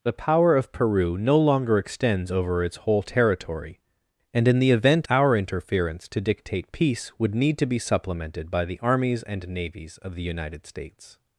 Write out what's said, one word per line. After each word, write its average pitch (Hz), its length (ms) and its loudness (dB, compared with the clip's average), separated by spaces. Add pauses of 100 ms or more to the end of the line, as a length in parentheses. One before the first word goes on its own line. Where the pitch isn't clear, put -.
The 117 100 -2
power 165 420 2
of 131 160 0
Peru 92 460 0
no 123 200 2
longer 135 400 4
extends 95 540 -2
over 90 320 0
its 87 140 -4
whole 104 260 0
territory, 82 760 -2 (540)
and 117 140 4
in 127 120 6
the 131 120 4
event 135 380 4
our 131 260 4
interference 90 760 -2
to 117 120 -4
dictate 98 500 -4
peace - 480 -2
would 110 160 0
need 143 240 0
to 143 80 0
be 123 100 -2
supplemented 85 720 -4
by 87 160 -2
the 87 140 -8
armies 123 440 0
and 98 240 -8
navies 85 520 -10
of 92 160 -10
the 87 80 -6
United 82 420 -8
States. - 540 -16 (200)